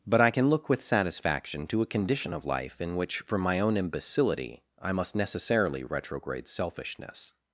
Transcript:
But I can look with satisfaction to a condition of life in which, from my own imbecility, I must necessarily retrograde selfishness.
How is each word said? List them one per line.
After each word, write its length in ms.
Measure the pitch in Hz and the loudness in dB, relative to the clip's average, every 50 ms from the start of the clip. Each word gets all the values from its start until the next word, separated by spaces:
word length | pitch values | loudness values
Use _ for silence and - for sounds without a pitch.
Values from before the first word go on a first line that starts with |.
| _ | _
But 140 | 101 117 113 | 4 6 6
I 100 | 117 117 | 6 6
can 200 | - 135 127 143 | 6 4 4 4
look 200 | 151 151 - - | 4 2 2 0
with 140 | 135 120 | 0 0
satisfaction 840 | - - 123 104 95 87 - - - 82 76 69 - - - 73 76 - | 2 2 2 4 4 2 -2 0 0 0 -2 -2 -4 -8 -8 -8 -4 -2
to 140 | - 110 | 0 0
a 40 | 113 | 0
condition 480 | - - 110 98 90 135 139 - - 90 | 0 0 -2 0 0 0 -2 -2 -6 -6
of 120 | - 71 | -6 -4
life 380 | 69 67 65 65 65 - - | -2 -2 -2 -4 -8 -8 -8
in 140 | 87 87 87 | -6 -4 -2
which, 240 | 90 90 - - - | -2 -2 -4 -6 -10
from 200 | - - 110 95 | -6 -4 -2 0
my 180 | 92 92 92 92 | 2 2 2 2
own 180 | 101 110 110 | 2 2 2
imbecility, 880 | 101 92 85 78 73 - - - - 139 107 78 65 64 58 58 - _ _ _ _ | 0 0 -2 -4 -2 0 0 2 2 2 2 0 -2 -6 -10 -12 -16 _ _ _ _
I 100 | - 95 | -6 -2
must 240 | 95 92 87 - - | -2 -2 -2 -2 -2
necessarily 680 | 104 101 - - - - - 117 110 101 85 67 67 64 | -2 -2 -2 -2 -2 0 2 4 4 4 2 0 -4 -6
retrograde 640 | 62 73 69 - - 73 69 - 69 65 64 62 | -4 -6 -6 -4 -6 -10 -8 -6 -6 -8 -6 -6
selfishness. 880 | - - - 92 85 - - - - - - - - - - - - _ _ _ _ | -6 -4 -4 -4 -4 -6 -8 -10 -10 -10 -10 -12 -10 -4 -2 -2 -2 _ _ _ _